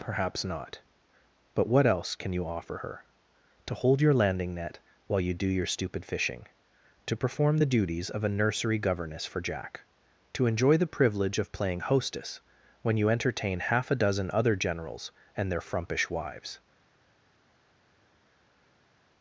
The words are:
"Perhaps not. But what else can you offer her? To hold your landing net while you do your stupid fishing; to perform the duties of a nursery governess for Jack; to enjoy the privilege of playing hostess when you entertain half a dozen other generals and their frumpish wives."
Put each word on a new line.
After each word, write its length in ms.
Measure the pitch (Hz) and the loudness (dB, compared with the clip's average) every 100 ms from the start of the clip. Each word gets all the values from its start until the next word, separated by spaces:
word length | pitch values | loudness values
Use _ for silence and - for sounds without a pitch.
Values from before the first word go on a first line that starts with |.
"Perhaps 420 | - 101 92 - | -6 -2 -2 -2
not. 380 | 95 80 - - _ _ _ _ _ _ _ | -6 -6 -8 -16 _ _ _ _ _ _ _
But 140 | - 92 | -2 4
what 180 | 127 | 6
else 300 | 127 92 - | 6 2 -2
can 180 | - 98 | -8 -4
you 100 | 90 | -2
offer 340 | 85 85 - - | -2 -6 -8 -10
her? 280 | - - - _ _ _ _ _ - | -10 -12 -18 _ _ _ _ _ -10
To 80 | |
hold 260 | 101 123 135 | 0 2 6
your 140 | 151 | 6
landing 400 | 131 101 92 90 | 6 4 2 -2
net 240 | 87 82 - _ _ | -4 -8 -10 _ _
while 160 | _ 98 | _ 0
you 140 | 90 | 0
do 100 | 87 | 0
your 220 | 95 92 87 | 0 2 0
stupid 360 | - 92 85 | -4 -4 -6
fishing; 420 | - - - 64 110 _ _ _ _ _ | -6 -4 -4 -6 -16 _ _ _ _ _
to 100 | - | -6
perform 440 | 113 127 - 147 151 | -2 -2 2 2 4
the 100 | 147 | 4
duties 420 | 123 90 82 90 | 4 2 -2 -4
of 140 | 107 | -2
a 60 | 104 | -2
nursery 500 | 101 107 - 113 110 | 2 2 2 -2 0
governess 480 | 101 87 80 78 - | 0 -2 -4 -8 -6
for 140 | - | -6
Jack; 420 | 85 73 - - _ _ _ _ _ | -4 -8 -10 -16 _ _ _ _ _
to 120 | - 120 | 0 0
enjoy 300 | 110 131 160 | 4 4 4
the 100 | 170 | 2
privilege 520 | - 127 101 98 104 | 2 2 4 0 0
of 120 | 98 | -4
playing 300 | - 98 90 | -4 -2 -2
hostess 600 | - 135 - - - - _ _ _ _ | 0 0 0 -10 -12 -16 _ _ _ _
when 140 | 117 110 | 0 2
you 120 | 104 | 4
entertain 500 | 113 127 - 101 90 | 4 0 0 -2 -2
half 320 | - 120 - | 0 0 0
a 60 | 131 | 2
dozen 340 | 104 101 95 | 2 2 0
other 240 | 104 120 | 2 2
generals 560 | 98 95 85 80 55 - _ _ - | 2 -2 -4 -8 -10 -14 _ _ -6
and 140 | 95 | -2
their 100 | 85 | -2
frumpish 480 | - 95 92 78 - | -2 -6 -4 -4 -2
wives." 520 | 82 76 58 - - _ _ _ _ _ _ _ _ _ _ _ _ _ _ _ _ _ _ _ _ _ _ _ _ _ _ | -4 -6 -10 -16 -16 _ _ _ _ _ _ _ _ _ _ _ _ _ _ _ _ _ _ _ _ _ _ _ _ _ _